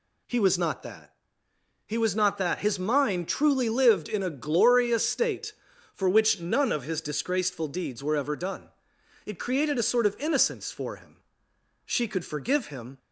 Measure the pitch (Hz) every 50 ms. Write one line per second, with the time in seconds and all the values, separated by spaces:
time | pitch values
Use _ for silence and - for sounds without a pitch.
0 | _ _ _ _ _ _ - 247 202 185 - 170 175 160 135 - - 120 98 82
1 | 76 - _ _ _ _ _ _ _ _ _ _ _ _ _ _ _ _ 214 233
2 | 226 214 175 214 214 202 202 - 190 175 156 - - 214 185 175 185 202 240 285
3 | 277 233 190 180 170 - - - 294 302 277 262 247 226 220 262 269 240 208 185
4 | 151 - 220 202 190 180 151 127 117 156 156 175 208 240 247 247 247 240 233 220
5 | - - - - 226 170 131 113 - - - _ _ _ _ _ - _ _ -
6 | 190 185 190 220 214 - - 190 170 170 208 269 285 226 165 147 123 147 160 -
7 | - 147 143 - - - 180 185 180 - - - 165 147 - 185 180 143 123 110
8 | 139 147 151 147 135 139 147 131 175 190 180 120 - - _ _ _ _ _ _
9 | _ _ _ _ _ 214 202 - - - 254 269 302 302 285 247 - - - 240
10 | 220 202 - - 277 320 330 240 - - 135 107 - - - - 131 120 104 95
11 | 90 78 76 _ _ _ _ _ _ _ _ _ _ _ _ _ _ - - -
12 | 240 - - 190 151 - 156 143 127 208 277 294 226 - 147 127 113 123 135 _
13 | _ _